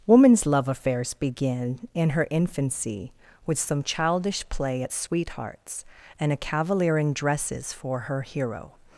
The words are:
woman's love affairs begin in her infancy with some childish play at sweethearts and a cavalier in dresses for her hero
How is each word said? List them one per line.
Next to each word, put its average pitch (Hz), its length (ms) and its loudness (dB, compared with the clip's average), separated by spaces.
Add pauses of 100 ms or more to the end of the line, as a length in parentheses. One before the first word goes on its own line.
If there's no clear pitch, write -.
woman's 240 380 8
love 139 220 2
affairs 127 460 -2
begin 127 800 -2
in 160 180 2
her 156 180 0
infancy 139 840 -2 (320)
with 160 140 0
some 143 240 -2
childish 180 680 -2
play 127 340 -2
at 127 120 -6
sweethearts - 920 -6 (340)
and 147 140 2
a 139 40 0
cavalier 165 600 0
in 151 160 2
dresses 143 600 -4
for 127 280 -6
her 135 220 -6
hero 120 560 -8 (180)